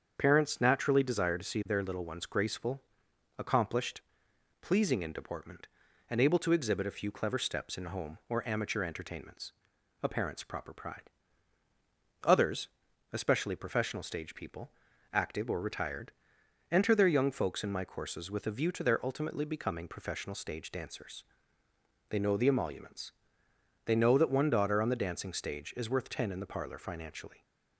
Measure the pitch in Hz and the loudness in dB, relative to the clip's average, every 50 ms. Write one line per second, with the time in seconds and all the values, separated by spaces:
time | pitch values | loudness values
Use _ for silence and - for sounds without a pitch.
0 | _ _ _ - - 139 143 156 151 - - - 123 123 135 131 - - 135 139 | _ _ _ 2 6 6 6 6 4 2 0 4 4 4 4 4 2 4 4 4
1 | 135 127 117 104 92 87 87 90 - - - 110 101 - 107 101 98 95 90 90 | 4 4 2 2 2 2 2 0 -4 -4 -2 -2 0 2 0 0 0 0 -2 -4
2 | 87 82 80 85 - - - 104 101 110 - - - 120 135 139 _ _ _ _ | -4 -6 -6 -8 -8 -2 0 2 2 2 -2 -2 -4 -4 -4 -4 _ _ _ _
3 | _ _ _ _ _ _ _ - 123 - - 120 113 - - 120 - - - - | _ _ _ _ _ _ _ -8 -2 2 4 4 4 2 0 -2 -2 -2 -10 -10
4 | _ _ _ _ _ _ _ _ _ _ _ _ - - 190 214 220 170 135 98 | _ _ _ _ _ _ _ _ _ _ _ _ -2 2 4 4 4 4 2 0
5 | 82 80 80 - 82 - 87 80 - - 92 - - - _ _ _ _ _ _ | -2 -4 -6 -8 -8 -6 -8 -8 -8 -12 -16 -16 -18 -20 _ _ _ _ _ _
6 | _ _ 120 113 127 151 170 170 - 165 165 170 135 107 101 90 95 101 - - | _ _ 2 4 4 4 4 2 4 2 2 2 2 0 0 0 0 -4 -4 -4
7 | - 101 - - - 107 104 127 - - - - - - - 95 90 85 85 92 | -6 -6 -4 -2 -2 -2 0 -2 -2 -2 -4 -6 -6 -6 -8 -6 -6 -6 -4 -6
8 | 82 76 78 - _ _ 120 117 - 120 110 107 107 - - 110 95 85 82 - | -6 -6 -10 -14 _ _ -4 -2 -2 -2 -2 -2 -2 -2 -2 -2 -2 -2 -4 -6
9 | 90 - 85 73 67 76 - - - - _ _ _ _ _ _ _ _ _ _ | -8 -8 -8 -10 -10 -12 -16 -16 -16 -16 _ _ _ _ _ _ _ _ _ _
10 | - - - 120 98 78 - - - - - - - - - - - - - - | -6 -4 -2 -2 -4 -4 -6 -10 -10 -8 -10 -10 -10 -10 -16 -12 -12 -12 -12 -12
11 | _ - _ _ _ _ _ _ _ _ _ _ _ _ _ _ _ _ _ _ | _ -20 _ _ _ _ _ _ _ _ _ _ _ _ _ _ _ _ _ _
12 | _ _ _ _ - - 180 147 104 78 - - - _ _ _ _ _ _ _ | _ _ _ _ 4 6 6 6 6 2 0 -6 -10 _ _ _ _ _ _ _
13 | _ _ - 113 - - 131 - - 107 92 - - 90 - 117 113 - - 98 | _ _ -8 -2 2 2 2 2 2 -4 -4 -4 -6 -2 0 0 0 0 -4 -8
14 | 82 - - 85 80 78 - - 80 76 - - 113 - _ _ _ _ _ _ | -6 -6 -6 -6 -6 -8 -12 -12 -12 -12 -10 -12 -14 -14 _ _ _ _ _ _
15 | _ _ - 104 92 - - 101 117 127 101 87 95 104 - - 87 76 71 73 | _ _ 0 0 0 0 -4 -4 -2 -2 -2 -2 -2 -4 -4 -4 -4 -4 -4 -8
16 | 117 - _ _ _ _ _ _ _ _ _ _ _ _ 165 180 202 - 226 202 | -10 -14 _ _ _ _ _ _ _ _ _ _ _ _ 2 2 4 4 4 6
17 | 196 180 156 139 135 139 - - 104 95 - - - 101 98 92 92 - - - | 6 6 6 4 2 2 2 0 0 0 0 -2 -4 -2 -2 -4 -4 -6 -6 -8
18 | 78 - - - 85 92 101 104 - 113 104 117 151 180 - - 165 131 113 - | -8 -6 -8 -10 -8 -4 -4 -2 -2 -2 -2 -2 -2 -2 -2 0 2 2 2 2
19 | - 131 - - 156 156 - - 151 147 156 - - 104 85 82 85 - - - | 0 -4 -4 -4 -6 -4 -2 -4 -4 -4 -4 -2 -2 -2 -2 -2 -6 -8 -10 -8
20 | - - 82 - - 98 98 - - - 78 80 - - - 90 82 80 - - | -6 -6 -6 -4 -6 -8 -8 -8 -6 -6 -8 -8 -8 -8 -8 -8 -8 -8 -12 -16
21 | - - - - - _ _ _ _ _ _ _ _ _ _ _ _ _ _ _ | -14 -16 -16 -18 -18 _ _ _ _ _ _ _ _ _ _ _ _ _ _ _
22 | _ _ - 101 101 104 101 101 120 135 139 117 87 78 69 67 - - - - | _ _ -2 2 2 2 4 6 4 4 4 4 0 -2 -4 -10 -14 -16 -14 -14
23 | - - _ _ _ _ _ _ _ _ _ _ _ _ _ _ _ - 113 113 | -14 -14 _ _ _ _ _ _ _ _ _ _ _ _ _ _ _ 2 4 6
24 | 117 120 127 139 160 - 135 135 147 151 127 107 101 101 104 104 107 120 127 110 | 6 6 8 6 6 4 4 2 4 4 4 4 4 4 2 2 2 2 2 0
25 | 101 90 87 - - 95 87 - - 78 73 73 73 - - 123 120 110 127 131 | 0 -2 -2 -4 -6 -6 -6 -4 -4 -4 -6 -6 -8 -8 -8 -6 -4 0 -2 -2
26 | - - - - 123 101 92 92 98 - - 85 76 67 67 78 - - 87 82 | -2 -2 -4 -2 -2 -2 -2 -4 -6 -4 -4 -6 -6 -6 -8 -8 -8 -8 -6 -6
27 | 80 80 - - - - - - _ _ _ _ _ _ _ | -8 -10 -10 -12 -14 -14 -16 -20 _ _ _ _ _ _ _